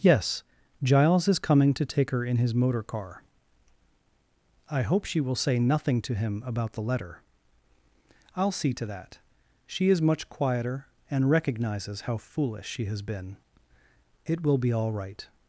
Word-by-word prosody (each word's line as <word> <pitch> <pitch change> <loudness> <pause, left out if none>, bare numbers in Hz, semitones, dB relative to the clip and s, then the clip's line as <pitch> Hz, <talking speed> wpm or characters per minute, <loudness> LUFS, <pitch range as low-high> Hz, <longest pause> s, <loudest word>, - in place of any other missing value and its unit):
"Yes. 170 - +5 0.4
Giles 150 +7 +5
is 195 -3 +5
coming 140 -3 +5
to 150 - -1
take 140 0 0
her 125 -3 -1
in 125 0 0
his 120 -1 +1
motor 125 -1 +2
car." 105 -4 -9 1.4
"I 140 -4 -1
hope 195 +10 +1
she 160 - 0
will 130 -2 -2
say 125 0 +1
nothing 130 0 +2
to 125 +2 -4
him 105 -1 -3
about 115 -3 -4
the 110 - -6
letter." 105 -7 -4 1.1
"I'll 195 +2 +1
see 145 -8 -1
to 120 -1 -6
that. 100 -3 -12 0.5
She 185 +1 +1
is 190 -4 +5
much 160 0 +2
quieter 130 -1 -2 0.2
and 135 -1 +2
recognizes 115 - -1
how 120 - -1
foolish 110 -3 -5
she 120 -4 -5
has 100 0 -5
been. 100 -2 -9 0.9
It 165 0 -2
will 145 -2 +4
be 125 -1 +1
all 110 -1 -1
right." 100 0 -9
125 Hz, 165 wpm, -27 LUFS, 110-145 Hz, 1.4 s, Yes